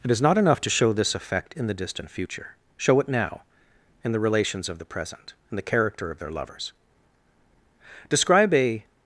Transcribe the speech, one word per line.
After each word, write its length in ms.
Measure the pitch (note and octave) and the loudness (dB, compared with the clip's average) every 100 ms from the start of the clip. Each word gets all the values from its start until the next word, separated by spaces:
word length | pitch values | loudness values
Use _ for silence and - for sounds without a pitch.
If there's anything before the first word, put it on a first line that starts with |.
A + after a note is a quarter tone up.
It 80 | B2 | 0
is 100 | A2+ | 2
not 160 | D3 G3 | 4 4
enough 220 | F#3+ C#3+ | 4 2
to 80 | - | 0
show 240 | - A2+ | 2 2
this 200 | G#2 G#2 | 2 0
effect 400 | - - F#2 - | -2 -2 -4 -4
in 120 | - A2+ | -6 -6
the 80 | |
distant 340 | F#2+ F2+ - F#2 | -4 -6 -8 -12
future, 460 | - F#2 - - - _ | -8 -8 -8 -14 -20 _
show 240 | - - C3+ | -2 4 4
it 80 | C#3+ | 2
now, 360 | B2+ G2 - _ _ _ _ _ _ | -2 -4 -8 _ _ _ _ _ _
in 80 | A#2+ | -4
the 80 | A2+ | 0
relations 480 | A2 G#2+ G2+ G2 F2+ | 2 2 0 -4 -8
of 120 | E2 | -10
the 60 | |
present, 480 | E2 - E2 - - - _ | -10 -8 -8 -10 -20 -20 _
in 60 | G2+ | -8
the 40 | |
character 480 | - A#2+ G#2+ - F2 | -2 0 0 -2 -10
of 80 | D#2+ | -8
their 120 | D#2+ | -8
lovers. 420 | D#2 C2 - - _ _ _ _ _ _ _ _ _ _ _ - - - | -8 -10 -10 -14 _ _ _ _ _ _ _ _ _ _ _ -20 -20 -2
Describe 440 | D3 - F#3 G#3+ | 0 4 4 6
a 320 | D3+ B2+ A2+ _ _ | 4 2 -2 _ _